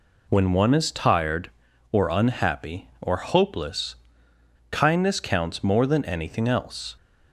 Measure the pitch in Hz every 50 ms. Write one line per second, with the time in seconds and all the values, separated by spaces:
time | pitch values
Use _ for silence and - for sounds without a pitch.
0 | _ _ _ _ _ _ 104 98 95 92 90 92 101 117 139 160 156 - - -
1 | - 131 98 85 80 78 78 87 92 - _ _ _ _ _ _ _ _ - 104
2 | 92 80 82 98 110 123 120 - - 87 73 - - 78 82 95 - - _ _
3 | - 90 90 - - - - 180 196 196 - 87 76 73 - - - - - -
4 | _ _ _ _ _ _ _ _ _ _ _ _ _ _ - - 143 151 165 175
5 | 185 196 190 - - - - 87 85 82 - - - 98 98 113 131 135 156 151
6 | 127 - 90 82 80 82 - - 113 120 127 107 - - - - - - - _
7 | _ _ _ _ _ _